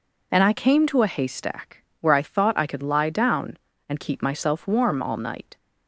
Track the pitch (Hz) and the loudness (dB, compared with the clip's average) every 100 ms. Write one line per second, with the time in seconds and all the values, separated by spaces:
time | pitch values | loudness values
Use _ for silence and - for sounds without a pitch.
0 | _ _ _ 185 196 214 254 294 311 269 | _ _ _ 4 4 4 2 4 4 2
1 | 208 - 131 - - - - - _ _ | 0 0 -4 -4 -8 -8 -16 -20 _ _
2 | 160 143 147 - 208 - 147 135 143 147 | 2 2 2 0 0 0 -2 -4 -2 0
3 | 156 160 247 156 - - _ _ - - | 0 0 0 0 -4 -12 _ _ -10 -8
4 | - - 135 135 151 156 - 220 240 139 | -6 -4 -4 -2 -2 -2 -2 0 0 -2
5 | 127 110 113 - - - _ _ | -4 -4 -6 -8 -14 -20 _ _